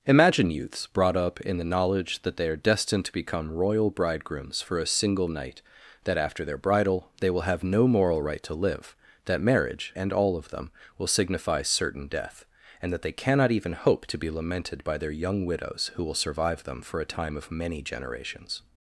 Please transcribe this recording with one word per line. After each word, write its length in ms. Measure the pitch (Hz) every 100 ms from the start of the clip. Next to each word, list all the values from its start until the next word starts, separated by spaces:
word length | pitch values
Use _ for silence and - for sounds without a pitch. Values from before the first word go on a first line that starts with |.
| -
Imagine 420 | 139 175 160 95
youths 380 | 73 62 - -
brought 280 | - 92
up 240 | 90 87 -
in 160 | - 90
the 60 |
knowledge 600 | 85 90 92 98 87 -
that 120 | 92
they 120 | - 82
are 80 |
destined 500 | 78 107 104 - 101
to 60 | -
become 420 | 87 - 87 78
royal 380 | 80 95 107 107
bridegrooms 680 | 98 85 78 - 73 67 -
for 200 | - 85
a 80 | 78
single 400 | - 104 98 90
night, 340 | 78 65 - _ - - -
that 120 | - 82
after 260 | 73 -
their 140 | 73 71
bridal 540 | 95 101 98 92 - _
they 80 | 95
will 140 | 90
have 200 | 90 87
no 240 | 95 104 127
moral 320 | 110 92 80
right 220 | 73 76
to 140 | -
live, 400 | 80 95 76 - _ _ _
that 160 | - 87
marriage, 520 | 104 123 67 78 - 90
and 160 | 95
all 240 | 95 101 85
of 140 | -
them, 200 | - - - - -
will 80 | 92
signify 560 | - 90 92 - 76
certain 440 | - - 76 69 71
death, 380 | 78 - - - _ - -
and 100 | 90
that 80 | 87
they 120 | 82
cannot 380 | - - 139 127
even 220 | 110 87
hope 320 | 80 - - -
to 100 | -
be 120 | 80
lamented 540 | 80 82 90 - 76
by 140 | 82 78
their 140 | 76
young 340 | 78 87 101 87
widows, 440 | 82 - - -
who 100 | -
will 100 | 80
survive 500 | 78 - 76 82 82
them 180 | - 64
for 180 | - 82
a 60 | 76
time 320 | - 80 76
of 120 | -
many 300 | 82 85 78
generations! 800 | - - 65 60 - - - - - _